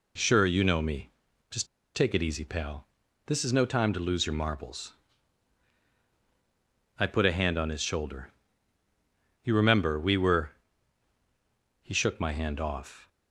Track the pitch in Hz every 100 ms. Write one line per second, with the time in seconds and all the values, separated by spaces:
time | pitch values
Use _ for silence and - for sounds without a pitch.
0 | _ - - 117 95 90 95 82 78 71
1 | - _ _ _ _ - - _ _ -
2 | 135 92 82 73 73 87 73 76 - _
3 | _ _ - 147 131 131 123 127 110 90
4 | 87 87 80 76 78 76 - - - _
5 | _ _ _ _ _ _ _ _ _ _
6 | _ _ _ _ _ _ _ _ _ -
7 | 98 113 98 85 92 82 80 76 - 82
8 | 76 69 67 _ _ _ _ _ _ _
9 | _ _ _ _ 120 107 107 113 80 76
10 | 87 98 92 85 78 _ _ _ _ _
11 | _ _ _ _ _ _ _ _ - 101
12 | 113 - 80 76 78 76 78 69 - -
13 | - _ _